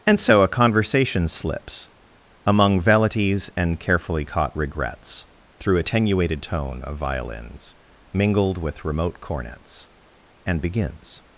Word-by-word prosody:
And 210 -1 +7
so 105 - +8
a 95 - +7
conversation 115 -3 +3
slips 80 - -4 0.6
Among 100 -2 +5
velleities 105 -1 +3
and 85 -2 -1
carefully 85 -3 0
caught 75 - -2
regrets 75 -3 -5 0.3
Through 95 -2 +2
attenuated 90 -5 +1
tone 65 -7 -6
of 75 +2 -9
violins 65 -4 -7 0.4
Mingled 100 -1 +2
with 80 -4 -7
remote 80 +2 -3
cornets - - -8 0.6
And 85 -4 -1
begins. 90 +5 -5
90 Hz, 115 wpm, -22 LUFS, 80-105 Hz, 0.6 s, so